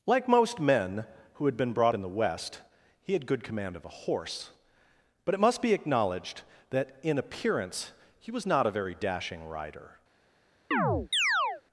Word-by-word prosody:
Like 250 +3 +4
most 240 -1 +5
men 110 -8 +2 0.3
who 150 - -3
had 140 -3 +3
been 120 0 -1
brought 115 +1 +4
in 105 - -3
the 95 - -7
West, 110 +5 -2 0.4
he 195 - -5
had 190 - 0
good 135 - -1
command 100 -5 -6
of - - -16
a - - -13
horse, - - -5 0.7
but - - +1
it 195 - -4
must 240 +3 +5
be 235 -4 +4
acknowledged 110 - 0 0.3
that 135 0 -2
in 155 -4 +1
appearance - - -3 0.3
he 225 - -13
was 240 -5 -5
not 135 -9 +4
a - - +2
very 100 -4 -4
dashing 90 -3 -5
rider. 75 -1 -11
125 Hz, 165 wpm, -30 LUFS, -, 0.7 s, most